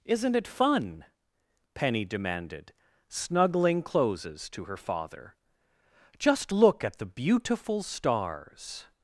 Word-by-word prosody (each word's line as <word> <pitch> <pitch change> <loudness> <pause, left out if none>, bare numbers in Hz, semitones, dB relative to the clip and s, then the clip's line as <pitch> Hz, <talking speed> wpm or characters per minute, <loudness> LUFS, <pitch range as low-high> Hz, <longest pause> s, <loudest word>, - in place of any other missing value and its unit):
"Isn't 245 +2 +1
it 235 -4 0
fun?" 105 - +1 0.7
Penny 115 -6 0
demanded, 90 -4 -6 0.3
snuggling 175 -1 +2
closes 85 - -2
to - - -11
her - - -9
father. 80 -1 -8 0.8
"Just 280 -7 +2
look 205 -1 +6
at - - -4
the 110 - -8
beautiful 215 - -1
stars!" - - -4
175 Hz, 105 wpm, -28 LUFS, -, 0.8 s, look